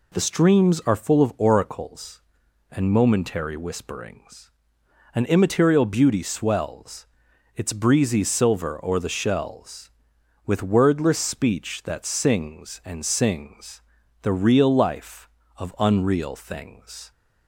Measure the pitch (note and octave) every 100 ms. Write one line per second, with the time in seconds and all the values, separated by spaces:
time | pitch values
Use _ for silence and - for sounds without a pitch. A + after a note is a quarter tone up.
0 | _ F3+ - - F3 G3 F#3 E3+ - G#2
1 | - D3+ C3 - G#2+ G#2+ F2+ - D2+ -
2 | - - _ _ _ _ _ - F#2+ G#2+
3 | B2 G#2 E2+ E2+ D#2 D#2 E2+ - - C#2
4 | A1+ G1+ _ - _ _ _ _ _ _
5 | _ A#2+ B2 E3+ F#3 - E3 D#3 A#2+ G#2+
6 | C#3 G2+ D#2+ - A2 G2+ C#2+ B1+ - -
7 | _ _ _ _ _ - G#2+ G#2+ A2+ D3
8 | C3 A2+ F#2 - A#2+ G2+ D#2+ D2+ F#2 F#2
9 | F2 - G#2+ F#2 D2 - - - - _
10 | _ _ _ _ - G2+ F#2+ A2 C#3 D3
11 | D#3+ D3+ - - C3 E2+ - - - D#2+
12 | - - C#3+ G#2 D#2 D2+ D2+ - F#2 E2
13 | - - A#2+ D#2+ D2 - - - _ _
14 | _ _ G#2+ F#2 G#2 C3 C3+ C3 G2 C#2
15 | - - _ _ _ - F2+ - G#2 G2+
16 | F#2+ F#2 D2 C2+ - D#2 C#2+ - - -
17 | - _ _ _